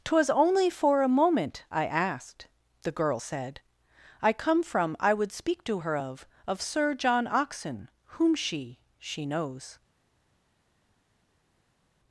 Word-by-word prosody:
"'Twas 315 -2 +3
only 360 +7 +5
for 290 -5 +3
a - - +3
moment 300 +5 +3
I 155 -1 0
asked," 165 -4 -3 0.3
the - - -4
girl - - -1
said. - - -8 0.6
"I 215 - +5
come 320 +9 +2
from 170 - -1
I 205 +1 +5
would 210 -1 -2
speak 345 +6 -4
to 215 -5 -2
her 160 -3 -2
of 135 -2 -7 0.2
of 190 +1 -4
Sir 295 -1 0
John 245 -2 +2
Oxon 275 +5 -3
whom 330 -1 +2
she 130 - -5 0.2
she 155 -2 -7
knows." 140 -4 -6
240 Hz, 135 wpm, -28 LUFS, -, 0.6 s, only